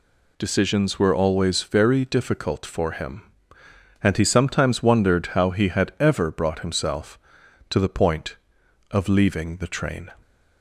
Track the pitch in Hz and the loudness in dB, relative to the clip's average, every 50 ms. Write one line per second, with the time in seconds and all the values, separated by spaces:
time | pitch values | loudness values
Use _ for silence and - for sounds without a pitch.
0 | _ _ _ _ _ _ _ _ - 95 - 110 101 - - 101 98 95 - - | _ _ _ _ _ _ _ _ -6 -2 0 0 0 2 2 0 0 0 0 2
1 | 101 95 87 - 95 98 95 95 95 92 90 - - - - 107 104 120 131 135 | 2 2 4 4 2 2 2 2 0 0 0 -2 -4 0 2 2 4 4 2 0
2 | 127 - - 127 - - 107 - - - - - - - - - 82 80 - - | 0 0 -2 -4 -2 -2 -6 -4 -4 -6 -6 -6 -10 -12 -6 -6 -6 -6 -4 -8
3 | 80 65 67 - - _ _ _ _ _ - - - - - - _ _ _ _ | -10 -10 -10 -14 -18 _ _ _ _ _ -20 -20 -20 -20 -20 -20 _ _ _ _
4 | - 104 92 - 101 - - 120 135 135 - - 139 127 117 - - 113 117 117 | 0 0 2 2 0 4 4 2 2 2 2 2 2 2 0 2 2 2 4 4
5 | 101 95 87 87 82 - - 95 90 92 87 98 104 90 - 101 92 - _ _ | 4 2 2 0 -2 -2 0 0 0 0 0 0 0 0 2 0 -2 -2 _ _
6 | 143 156 139 - 87 78 - - 82 78 78 - - 85 80 - - 80 71 76 | 0 0 2 2 -2 -4 -2 -2 -4 -4 -4 -6 -10 -8 -6 -4 -4 -4 -6 -6
7 | - - - _ _ _ _ _ _ - _ _ _ _ - 95 95 92 _ - | -10 -14 -20 _ _ _ _ _ _ -20 _ _ _ _ 0 0 0 0 _ 2
8 | 101 87 80 78 - - - _ _ _ _ _ _ _ _ _ _ _ - 104 | 2 2 2 -2 -8 -14 -16 _ _ _ _ _ _ _ _ _ _ _ -4 -2
9 | 92 101 98 98 101 92 - 82 82 85 82 90 87 - - - - 78 78 85 | 0 2 2 4 2 2 0 -4 -8 -8 -8 -10 -8 -8 -8 -8 -8 -8 -8 -10
10 | 85 - - _ _ _ _ _ _ _ _ _ | -14 -18 -20 _ _ _ _ _ _ _ _ _